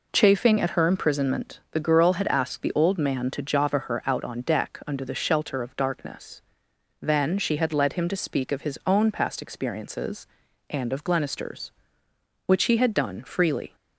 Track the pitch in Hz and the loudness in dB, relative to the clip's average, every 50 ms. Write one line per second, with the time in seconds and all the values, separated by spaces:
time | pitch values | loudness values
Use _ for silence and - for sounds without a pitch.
0 | _ _ - - - 202 202 - - 233 214 - - - - 180 160 170 190 - | _ _ 2 6 6 6 6 6 4 2 4 4 0 0 2 2 2 2 2 2
1 | - 156 143 143 139 135 131 127 - - - - _ _ - 156 151 160 160 165 | 0 0 0 2 0 0 0 -2 -4 -8 -14 -20 _ _ -4 -2 2 4 4 6
2 | 165 175 185 170 196 - 135 135 127 - - - - - - 147 156 180 196 185 | 6 4 4 0 -2 0 0 0 0 -2 -6 -6 -4 -2 2 2 2 2 2 2
3 | 147 139 135 127 123 127 - - 139 - - 143 147 147 - 135 - - 120 117 | 0 0 0 0 -2 -4 -4 -4 -4 0 0 2 2 2 0 -2 -2 -2 -6 -2
4 | - 135 131 123 - 123 117 117 127 - 160 131 - - - - - - 143 135 | 0 -2 -2 -2 -2 -6 -6 -6 0 0 0 0 0 -2 -8 -12 -6 -6 -4 -4
5 | 135 120 135 - - - 165 151 156 - - 131 120 123 _ - 135 135 131 - | -4 -6 -6 -6 0 0 0 0 0 -2 -4 -6 -6 -6 _ -2 -2 -2 -2 -6
6 | - - - - - - - - _ _ _ _ _ _ _ _ _ _ _ _ | -10 -14 -12 -12 -18 -20 -20 -20 _ _ _ _ _ _ _ _ _ _ _ _
7 | - 147 151 147 139 147 185 196 - - 156 147 160 156 151 147 143 143 - 180 | -2 0 2 2 2 0 0 -2 -2 -2 0 0 0 0 2 2 2 2 2 0
8 | 170 170 196 - - - - 139 131 - 143 135 - 147 139 - _ 180 190 208 | -2 -2 -2 -4 -6 -2 -2 -2 0 0 -4 -4 -2 -6 -6 -2 _ 2 2 4
9 | 220 220 - - 135 - - - - - - - 139 123 98 107 107 113 - 120 | 4 2 2 0 -2 -2 -2 -8 -12 -14 -8 -6 -4 -4 -4 -6 -8 -8 -6 -6
10 | - - - - - _ _ _ _ _ _ _ _ _ 160 139 127 120 131 143 | -6 -6 -6 -8 -14 _ _ _ _ _ _ _ _ _ -4 -4 -2 -2 -4 -4
11 | - - 180 165 151 139 - - - - - - - - _ _ _ _ _ _ | -2 0 0 0 0 -2 -4 -6 -8 -8 -8 -12 -14 -16 _ _ _ _ _ _
12 | _ _ _ _ _ _ _ _ _ - 190 180 - - 233 220 254 240 202 147 | _ _ _ _ _ _ _ _ _ 2 2 2 4 2 2 4 2 2 2 0
13 | 131 101 92 101 - - - - 175 165 143 113 92 - _ _ _ _ _ | -2 -2 -4 -8 -10 -6 0 2 2 2 2 -2 -4 -8 _ _ _ _ _